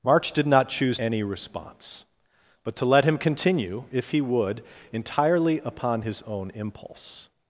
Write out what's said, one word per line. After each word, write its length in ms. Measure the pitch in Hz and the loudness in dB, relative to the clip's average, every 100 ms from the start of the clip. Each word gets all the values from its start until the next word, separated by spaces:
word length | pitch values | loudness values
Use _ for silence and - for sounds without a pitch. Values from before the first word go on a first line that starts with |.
March 280 | 127 160 - | 6 4 4
did 160 | - 147 | -2 4
not 200 | 135 131 | 4 4
choose 300 | - 131 120 | 0 0 0
any 240 | 113 113 | -2 -2
response, 800 | 101 95 - 85 78 - - - _ _ _ _ _ _ | -4 -6 -8 -12 -12 -16 -16 -16 _ _ _ _ _ _
but 100 | - | -10
to 100 | - | -2
let 200 | 123 135 | 4 6
him 120 | 147 151 | 6 2
continue, 680 | 160 143 180 180 92 104 117 | 0 2 2 2 -2 -6 -4
if 180 | 127 - | -4 0
he 100 | 151 | -2
would, 400 | 131 120 98 113 - - - | 2 0 0 -2 -10 -20 -10
entirely 720 | 113 107 - 151 175 165 160 | -10 -4 0 2 2 2 0
upon 400 | 120 - 123 113 | -4 -4 -2 -2
his 240 | 110 101 | -4 -8
own 280 | - 104 95 | -8 -8 -8
impulse. 760 | 110 107 - - - - - - _ | -8 -10 -10 -18 -16 -16 -16 -18 _